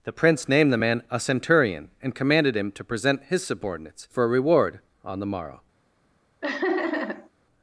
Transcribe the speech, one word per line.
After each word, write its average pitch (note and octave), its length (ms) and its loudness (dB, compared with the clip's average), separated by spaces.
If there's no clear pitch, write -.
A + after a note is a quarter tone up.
The - 100 -10
prince - 360 2
named C#3 240 4
the A#2 60 0
man A#2 320 0
a A#2+ 100 -4
centurion A#2+ 680 0
and B2+ 140 -6
commanded C#3 400 2
him G2+ 160 -2
to - 140 -16
present B2 380 -2
his F3+ 220 -4
subordinates E2+ 640 -8
for B2 140 0
a A#2 40 2
reward B2+ 520 2
on F#2+ 160 -8
the G2+ 60 -6
morrow. E2+ 360 -8